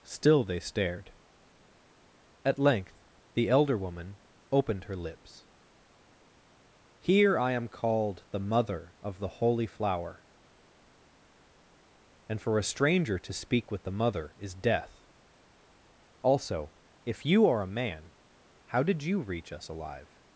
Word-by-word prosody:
Still 150 -2 +5
they 90 -5 -4
stared. 90 -4 -4 1.3
At 135 +1 +1
length 130 - +2 0.3
the 120 0 +1
elder 135 0 +5
woman 95 +1 -9 0.3
opened 110 -9 +1
her 95 - -7
lips. 80 -3 -12 1.5
"Here 195 +1 +5
I 125 +1 +2
am 120 -1 -2
called 110 -4 -1
the 100 - -3
Mother 100 -4 -1
of 100 -2 -9
the 95 -2 -8
Holy 115 -1 +2
Flower, 95 -6 -4 2.0
and 110 -1 -4
for 110 -1 0
a 105 -1 +1
stranger 145 - +2
to 95 - -11
speak 115 +2 -1
with 100 - -5
the 95 +2 -6
Mother 105 -10 -1
is 100 -2 -11
death. 95 - -1 1.2
Also 75 - +1 0.3
if - - -6
you 210 +8 +7
are 110 -4 +3
a - - -6
man, 90 - -6 0.5
how 125 +2 +1
did 165 -5 0
you 190 +5 0
reach 90 - -8
us - - -11
alive?" - - -12
110 Hz, 130 wpm, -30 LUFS, 95-130 Hz, 2.0 s, you